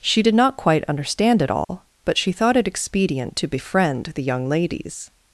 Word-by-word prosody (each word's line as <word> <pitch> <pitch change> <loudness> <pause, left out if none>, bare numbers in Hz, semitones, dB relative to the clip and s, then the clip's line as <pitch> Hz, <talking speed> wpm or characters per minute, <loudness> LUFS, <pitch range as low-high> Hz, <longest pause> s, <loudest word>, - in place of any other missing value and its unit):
She 220 - +3
did 225 0 +4
not 260 +3 +4
quite 160 -2 +1
understand 210 +11 +1
it - - -1
all, 195 -2 -4 0.2
but - - 0
she 190 - +2
thought 230 +7 +2
it 240 -4 +3
expedient 185 -9 -2
to - - -1
befriend 155 +2 -1
the 145 - -5
young 130 -1 -3
ladies. 165 +4 -4
180 Hz, 190 wpm, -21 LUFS, 145-220 Hz, 0.2 s, did